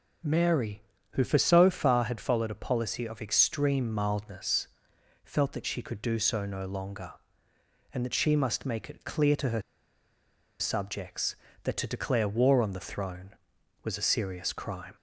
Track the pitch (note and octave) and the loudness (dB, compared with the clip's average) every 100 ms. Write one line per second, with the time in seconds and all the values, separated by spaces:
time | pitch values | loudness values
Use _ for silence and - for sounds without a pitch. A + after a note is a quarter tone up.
0 | _ _ D3+ D#3+ F3 D#3+ A2 G#2 - _ | _ _ 0 2 4 2 0 -6 -16 _
1 | _ - B2 C#3 - F3 F#3 - C#3 B2 | _ 0 4 4 6 8 8 6 2 4
2 | A2 A#2+ - A#2+ A2 G#2+ - A#2+ A2+ - | 2 -2 0 0 0 -4 -2 0 0 -4
3 | A2+ A2 G#2 - - - C#3+ C#3 A#2+ G#2+ | -6 -6 -2 0 0 2 0 2 0 0
4 | G#2 G#2 G#2 F2+ - - - _ _ _ | 0 0 -4 -10 -4 -4 -6 _ _ _
5 | _ _ _ - C#3 B2 - - - G#2+ | _ _ _ 0 0 -2 -6 -6 -6 -4
6 | A#2+ A2+ - A2 G2+ G2 F#2+ G2 F#2+ G2 | -2 0 0 -2 -4 -4 -4 -4 -6 -8
7 | F2+ - _ _ _ _ _ _ _ B2+ | -12 -14 _ _ _ _ _ _ _ -4
8 | B2 - D#3 D3+ C3 - C3+ A#2 - - | -2 0 2 4 2 -2 -4 -4 -6 -12
9 | - - D3 D3 B2+ A2+ - _ _ _ | -8 2 2 4 2 -2 -4 _ _ _
10 | _ _ _ _ _ _ - G#2+ G2 - | _ _ _ _ _ _ -4 -2 -2 -8
11 | F2 - - - - - - - A2+ - | -8 -6 -6 -6 -20 -6 -4 -4 -4 -4
12 | - B2 G#2 G#2+ C3 C3 G#2+ F#2 - - | 0 2 2 4 4 4 2 -4 -8 -6
13 | F#2+ F2+ F#2+ - _ _ _ _ A2 G2+ | -6 -6 -14 -20 _ _ _ _ -6 -4
14 | - - F#2+ F2+ - - - F2+ - - | -2 -2 -2 -4 -8 -6 -8 -8 -10 -16